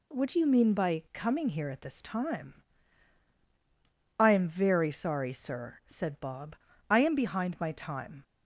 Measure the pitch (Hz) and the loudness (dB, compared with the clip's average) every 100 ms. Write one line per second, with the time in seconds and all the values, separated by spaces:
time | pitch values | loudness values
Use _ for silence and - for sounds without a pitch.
0 | _ 262 269 339 311 247 226 202 185 160 | _ -4 0 2 4 6 6 4 0 -2
1 | - - 208 294 285 156 147 131 135 - | -6 -6 -2 0 -2 -2 -6 -8 -10 -12
2 | - 220 302 202 123 - _ _ _ _ | -8 -6 -4 -6 -10 -20 _ _ _ _
3 | _ _ _ _ _ _ _ _ _ _ | _ _ _ _ _ _ _ _ _ _
4 | _ - 220 202 175 170 196 175 160 143 | _ 4 6 6 2 2 4 4 2 -2
5 | 175 147 131 127 - 123 120 - _ - | -4 -2 -4 -6 -8 -8 -10 -16 _ -6
6 | 165 143 135 131 147 - _ _ _ 220 | -6 -6 -10 -10 -14 -18 _ _ _ 2
7 | 302 285 233 185 180 165 160 151 - 139 | 4 0 -2 -2 -4 -4 -6 -6 -8 -8
8 | 123 139 _ _ | -10 -16 _ _